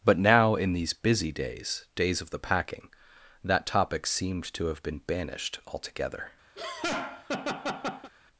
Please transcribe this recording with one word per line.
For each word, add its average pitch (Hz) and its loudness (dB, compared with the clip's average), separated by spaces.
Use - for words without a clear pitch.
But 101 8
now, 110 8
in 92 0
these 85 -2
busy 95 0
days 64 -6
days 90 0
of 85 -10
the - -8
packing, - -2
that 92 2
topic 90 0
seemed 92 -2
to 85 -2
have 78 -4
been 78 -6
banished - -6
altogether. - -8